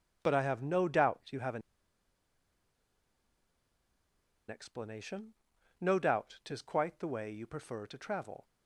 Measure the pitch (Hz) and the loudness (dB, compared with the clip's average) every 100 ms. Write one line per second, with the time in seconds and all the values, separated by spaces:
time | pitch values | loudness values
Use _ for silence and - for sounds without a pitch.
0 | _ _ 165 139 135 120 139 180 180 156 | _ _ 2 4 2 0 0 2 4 6
1 | 139 - - 135 127 117 - _ _ _ | 6 4 -8 -4 -4 -6 -10 _ _ _
2 | _ _ _ _ _ _ _ _ _ _ | _ _ _ _ _ _ _ _ _ _
3 | _ _ _ _ _ _ _ _ _ _ | _ _ _ _ _ _ _ _ _ _
4 | _ _ _ _ - 110 - - 107 110 | _ _ _ _ -12 -12 -10 -10 -8 -10
5 | - 190 220 _ _ _ _ _ 180 190 | -8 -10 -10 _ _ _ _ _ 2 4
6 | 160 113 - - - 139 - 156 165 - | 4 2 0 -18 -10 -10 0 0 0 -2
7 | 170 120 107 107 113 151 - 113 104 - | -4 -4 -4 -8 -10 -10 -8 -8 -8 -12
8 | - 196 117 - _ _ | -6 -6 -6 -14 _ _